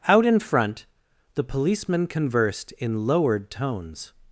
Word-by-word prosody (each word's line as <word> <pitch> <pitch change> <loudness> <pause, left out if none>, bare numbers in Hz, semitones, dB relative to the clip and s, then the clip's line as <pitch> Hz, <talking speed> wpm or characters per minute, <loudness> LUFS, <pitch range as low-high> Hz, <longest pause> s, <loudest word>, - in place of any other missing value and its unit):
Out 210 +5 +8
in 230 -2 +6
front 115 - 0 0.5
the - - -1
Policemen 175 - 0
conversed 120 - -1
in 110 -2 -3
lowered 115 -9 +1
tones. 100 - -7
130 Hz, 125 wpm, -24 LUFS, 110-175 Hz, 0.5 s, Out